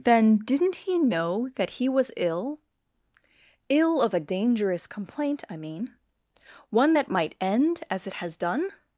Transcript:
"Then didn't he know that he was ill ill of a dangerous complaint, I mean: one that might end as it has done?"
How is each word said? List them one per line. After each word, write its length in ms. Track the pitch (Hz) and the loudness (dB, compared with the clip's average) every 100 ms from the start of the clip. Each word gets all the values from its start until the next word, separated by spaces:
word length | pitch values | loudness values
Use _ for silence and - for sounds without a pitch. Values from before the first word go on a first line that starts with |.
"Then 360 | 254 233 220 214 | 4 6 6 4
didn't 480 | 214 277 370 359 - | 2 0 0 -2 -4
he 100 | 359 | 0
know 520 | 269 165 170 196 262 | 2 0 -2 -4 -6
that 280 | - 180 - | -4 -6 -2
he 100 | 254 | 0
was 240 | 262 254 - | 0 -2 -2
ill 420 | 175 170 247 302 _ _ _ _ _ _ _ _ _ _ _ | -2 -2 -6 -10 _ _ _ _ _ _ _ _ _ _ _
ill 320 | 285 320 320 | 2 2 2
of 140 | 214 | 0
a 120 | 175 151 | 0 -2
dangerous 600 | 185 233 233 202 180 - | -2 0 2 0 -2 -6
complaint, 560 | - 190 - 294 285 - | -10 -10 -4 -4 -4 -8
I 100 | 160 | -12
mean: 360 | 156 160 247 _ _ _ _ _ - - _ | -10 -8 -10 _ _ _ _ _ -20 -20 _
one 240 | 214 294 | 2 4
that 180 | 311 - | 4 2
might 240 | 185 160 - | -2 -2 -2
end 420 | 190 220 311 339 - | 0 2 2 -2 -6
as 180 | 190 196 | -6 -6
it 60 | |
has 240 | - 175 160 | -8 -10 -6
done?" 340 | 175 220 381 - _ | -4 -2 -6 -10 _